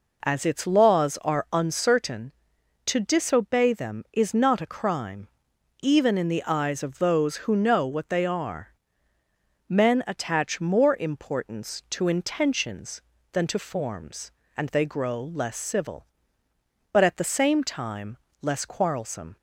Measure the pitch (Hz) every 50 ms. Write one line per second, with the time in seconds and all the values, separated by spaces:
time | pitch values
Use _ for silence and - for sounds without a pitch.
0 | _ _ _ _ - 147 143 139 - 165 151 - - 185 185 202 226 226 196 165
1 | 151 147 - - - 151 151 147 - _ - 170 165 165 - - - 240 240 247
2 | - - 127 107 113 135 _ _ _ _ _ _ _ _ _ _ _ - - 254
3 | 202 - 311 330 - - - 247 208 _ - 247 247 247 233 - 135 110 107 110
4 | - _ - 220 220 190 - 220 254 269 254 - 160 - - - - 208 175 143
5 | 117 95 98 101 101 _ _ _ _ _ _ _ _ _ _ _ - 269 285 302
6 | 269 240 208 190 170 170 165 165 - - 160 151 147 147 147 - - 139 135 -
7 | 180 175 170 160 151 151 - - - - 214 202 202 226 240 190 139 131 139 151
8 | 156 _ 185 175 180 180 180 180 151 113 87 78 - _ _ _ _ _ _ _
9 | _ _ _ _ _ _ _ _ _ _ _ _ _ _ 180 202 214 233 240 254
10 | - - 190 - - - 165 156 151 - - - 170 170 190 220 269 294 277 -
11 | 165 160 147 - - - 147 127 - - 113 107 107 - - - _ _ - -
12 | 185 175 170 175 - - - - 302 285 254 - - 120 98 85 - - - -
13 | _ _ _ _ _ _ - 180 170 160 - - - - - 185 151 123 104 87
14 | 82 - - - - - _ _ _ _ _ - 151 135 - 147 156 147 - 147
15 | 131 123 120 120 123 160 170 151 127 117 - - - - - 208 160 117 85 60
16 | _ _ _ _ _ _ _ _ _ _ _ _ _ _ _ _ _ _ - 208
17 | 190 175 _ - 170 - - - 269 285 302 302 277 - - - 123 113 104 104
18 | 101 104 - _ _ _ _ _ - 147 143 - - - - - 196 170 147 123
19 | 110 - - - 82 82 104 _